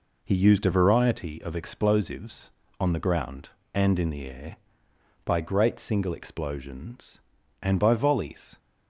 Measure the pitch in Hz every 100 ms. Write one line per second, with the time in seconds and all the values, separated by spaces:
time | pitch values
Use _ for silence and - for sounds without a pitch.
0 | _ _ - 95 101 101 95 92 90 117
1 | 123 - 82 76 85 82 - - 104 107
2 | 98 67 113 - - _ _ _ 90 82
3 | 92 85 65 69 - _ _ 101 98 90
4 | 82 73 67 64 76 98 _ _ _ _
5 | _ _ - 87 80 95 113 - - 104
6 | 92 82 - - 73 73 67 65 90 123
7 | - - _ _ _ _ 95 95 107 117
8 | 143 131 73 - - - _ _